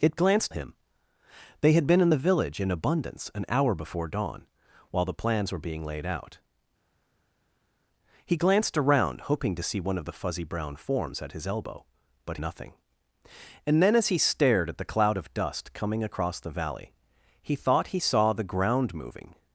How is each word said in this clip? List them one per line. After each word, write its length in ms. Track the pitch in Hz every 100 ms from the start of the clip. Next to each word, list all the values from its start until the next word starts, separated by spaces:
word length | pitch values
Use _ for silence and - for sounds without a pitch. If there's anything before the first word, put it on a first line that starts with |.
It 160 | 156
glanced 400 | - 185 208 -
him. 240 | - 67 - _ _ _ _ _ - - _
They 120 | 151
had 140 | 160 143
been 140 | 180
in 100 | 175
the 80 | 147
village 420 | 151 185 76 80
in 100 | 95
abundance 600 | 87 120 165 - - -
an 120 | 101 98
hour 260 | 127 139
before 340 | 85 82 87 82
dawn, 360 | 101 101 50 - _ _ _ _
while 140 | 98
the 80 | 90
plans 400 | 87 113 110 98
were 60 | 87
being 260 | 82 80
laid 200 | 78 76
out. 340 | 85 85 - - _ _ _ _ _ _ _ _ _ _ _ _ _ _ _ _ _ _ -
He 100 | 165
glanced 400 | 180 196 214 156
around, 460 | 135 143 82 62
hoping 320 | - 139 110
to 80 | 87
see 180 | - 101
one 160 | 87 92
of 80 |
the 80 | 78
fuzzy 320 | - 92 87
brown 320 | 80 85 76 71
forms 460 | - 135 76 -
at 100 | 71
his 140 | 80 87
elbow, 400 | 107 57 50 _ _ _ _ -
but 100 | 80
nothing. 380 | 78 - - - _ _ _ _ - - - - -
And 160 | 156
then, 140 | 190 233
as 120 | -
he 100 | 175
stared 500 | - - 135 104 80
at 100 | 78
the 60 |
cloud 320 | 90 110 107 101
of 160 | -
dust 380 | - 80 - -
coming 320 | - 107 110
across 340 | 107 - 90 -
the 120 | -
valley, 420 | 76 78 57 50 _ _ _ _ _
he 140 | - 143
thought 320 | - 143 -
he 100 | 185
saw 340 | - 117 107
the 120 | 101
ground 500 | 101 95 98 127 120
moving. 400 | 80 60 50 50 - _